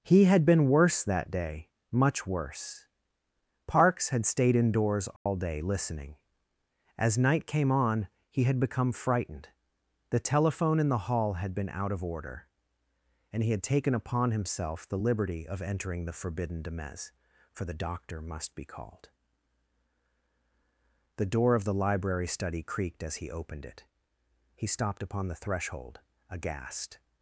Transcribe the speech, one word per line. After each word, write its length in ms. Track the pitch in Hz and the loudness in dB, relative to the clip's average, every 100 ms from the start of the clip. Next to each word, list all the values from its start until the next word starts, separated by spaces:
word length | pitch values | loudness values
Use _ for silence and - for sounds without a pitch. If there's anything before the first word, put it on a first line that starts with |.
He 220 | - 185 | 8 8
had 200 | 190 190 | 10 8
been 240 | 151 165 139 | 8 6 6
worse 340 | 147 175 - | 6 6 4
that 280 | - 92 - | 0 -2 -2
day 360 | 92 82 78 - _ _ | -4 -4 -8 -14 _ _
much 320 | 123 135 - | 2 2 2
worse. 600 | 95 92 71 - - - _ _ _ _ _ _ _ _ - | -4 -4 -4 -10 -14 -16 _ _ _ _ _ _ _ _ -2
Parks 420 | 156 175 180 - | 6 6 4 -2
had 160 | 127 | 0
stayed 300 | 110 - 123 | 0 2 4
indoors 540 | 120 117 107 107 104 98 | 6 4 4 2 0 -4
all 260 | - 101 | -6 -4
day, 260 | 95 87 76 | -2 -2 -2
listening. 540 | 87 98 - 78 71 73 _ _ _ _ _ _ _ - | -2 -2 -4 -8 -10 -16 _ _ _ _ _ _ _ -2
As 200 | 113 107 | 0 2
night 280 | 127 156 | 2 2
came 240 | - 151 135 | 0 0 2
on, 380 | 135 120 110 98 _ _ | 2 2 0 -4 _ _
he 160 | - | 0
had 160 | 123 127 | 2 2
become 320 | 123 - 127 | 0 0 0
frightened. 560 | 117 - 123 - 73 - _ _ _ _ _ _ | 0 0 0 -2 -12 -16 _ _ _ _ _ _
The 80 | 120 | -2
telephone 580 | - 147 156 - 160 160 | 2 2 2 2 0 2
in 120 | 147 | 2
the 200 | 120 92 | 0 0
hall 240 | 120 107 | 0 0
had 180 | 90 95 | -2 -4
been 160 | 92 98 | -4 -4
out 220 | 92 98 | -4 -4
of 120 | 95 | -2
order; 440 | 87 82 71 64 _ _ _ _ _ _ _ _ _ | -4 -6 -8 -14 _ _ _ _ _ _ _ _ _
and 100 | 110 | -2
he 80 | 113 | 0
had 140 | 107 | 0
taken 320 | - 139 139 120 | 0 0 2 -2
upon 340 | - 123 123 | -2 0 0
himself 580 | 110 95 - 82 80 - | 0 -4 -4 -4 -6 -6
the 120 | 98 | -2
liberty 500 | 113 110 95 85 80 | 0 0 -2 -4 -8
of 140 | 90 | -8
entering 420 | 92 98 95 87 | -4 -4 -4 -6
the 80 | 85 | -6
forbidden 500 | - 92 82 82 82 | -6 -8 -6 -4 -6
demesne; 500 | 80 82 73 - - _ _ _ _ | -6 -8 -10 -12 -16 _ _ _ _
for 100 | - | -10
the 100 | 87 | -8
doctor 460 | 80 85 87 - 80 | -4 -4 -6 -8 -10
must 340 | 82 78 - | -8 -10 -10
be 120 | - 71 | -12 -12
called. 420 | - 53 - - _ _ _ _ _ _ _ _ _ _ _ _ _ _ _ _ _ _ _ _ - | -14 -16 -18 -20 _ _ _ _ _ _ _ _ _ _ _ _ _ _ _ _ _ _ _ _ -4
The 100 | 101 | 0
door 280 | 113 123 | 4 4
of 100 | 120 | 4
the 100 | 101 | 2
library 540 | 98 98 101 95 90 87 | 0 2 2 0 -2 -2
study 340 | - 92 82 | -4 -4 -4
creaked 400 | - - 90 _ | -6 -4 -4 _
as 140 | 82 - | -10 -8
he 140 | 73 | -8
opened 340 | 80 80 76 | -10 -10 -12
it... 220 | 69 - _ _ _ _ _ _ _ _ | -12 -16 _ _ _ _ _ _ _ _
He 100 | 110 | -6
stopped 360 | - 107 - | -2 -4 -4
upon 260 | 98 101 95 | -6 -4 -4
the 80 | 80 | -6
threshold, 640 | - 90 - 69 62 - _ _ _ | -4 -4 -4 -10 -14 -18 _ _ _
aghast. 680 | 90 82 73 64 - - - _ _ | -8 -6 -8 -10 -12 -14 -16 _ _